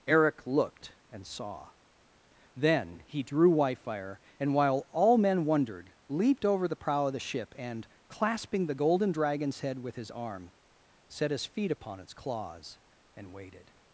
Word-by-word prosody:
Eric 155 Hz, -2 st, +5 dB
looked 135 Hz, +4 st, -1 dB, 0.2 s
and -, -, -15 dB
saw. -, -, -10 dB, 0.9 s
Then 125 Hz, -, +1 dB
he 145 Hz, -, -5 dB
drew 160 Hz, +7 st, +6 dB
Whitefire, 115 Hz, -, -1 dB, 0.2 s
and 140 Hz, 0 st, 0 dB
while 140 Hz, -1 st, +3 dB
all 210 Hz, +9 st, +6 dB
men 190 Hz, -6 st, +4 dB
wondered, 110 Hz, -, 0 dB, 0.2 s
leaped 215 Hz, -, +2 dB
over 195 Hz, -3 st, +3 dB
the 155 Hz, -, -5 dB
prow 145 Hz, -2 st, 0 dB
of 135 Hz, -, -1 dB
the 135 Hz, -, -5 dB
ship -, -, -6 dB
and, 120 Hz, -4 st, -9 dB, 0.2 s
clasping 215 Hz, -4 st, -1 dB
the 145 Hz, -, -3 dB
golden 175 Hz, +8 st, +3 dB
dragon's 145 Hz, -3 st, -1 dB
head 130 Hz, -2 st, -4 dB
with 125 Hz, -2 st, -9 dB
his 115 Hz, -3 st, -10 dB
arm, 100 Hz, -7 st, -10 dB, 0.6 s
set 150 Hz, -1 st, -2 dB
his 140 Hz, -5 st, -2 dB
feet 205 Hz, -5 st, -4 dB
upon 100 Hz, -10 st, -7 dB
its 90 Hz, -, -16 dB
claws -, -, -9 dB, 0.4 s
and 95 Hz, -3 st, -16 dB
waited. 95 Hz, -1 st, -18 dB
145 Hz, 160 wpm, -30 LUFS, 120-160 Hz, 0.9 s, drew